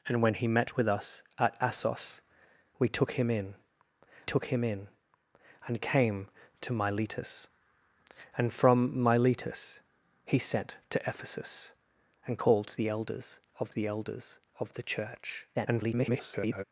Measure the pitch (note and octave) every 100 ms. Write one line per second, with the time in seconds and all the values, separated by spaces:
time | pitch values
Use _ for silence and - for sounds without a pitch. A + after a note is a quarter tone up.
0 | - A#2+ A2+ G#2+ A#2 A2+ B2 - A2 G2+
1 | - - - - A#2 - B2 - A2+ A#2+
2 | - - _ _ _ _ _ _ B2 -
3 | C3+ - A#2 A2+ G2 G2 _ _ _ _
4 | _ - - C3 - B2 A#2 G2 G2+ _
5 | _ _ _ _ - - - A#2+ - C#3+
6 | A#2 G2+ G2 - - _ - A#2 G2+ G2+
7 | G#2+ - - - - _ _ _ _ _
8 | - - - - A#2+ - C3 B2 B2 B2+
9 | A#2+ A#2+ B2+ B2 - - - - _ _
10 | _ _ - C3 - A2+ - - _ -
11 | - - - - - - - _ _ _
12 | _ _ - A#2 - G#2+ G#2 - G#2+ G#2+
13 | A2+ - - - _ - B2 - G#2 G#2+
14 | A2 - - - _ - A#2+ - - -
15 | G#2+ A#2+ - - - - - A#2 A2+ A#2
16 | B2+ A#2+ - - G#2+ G2 G2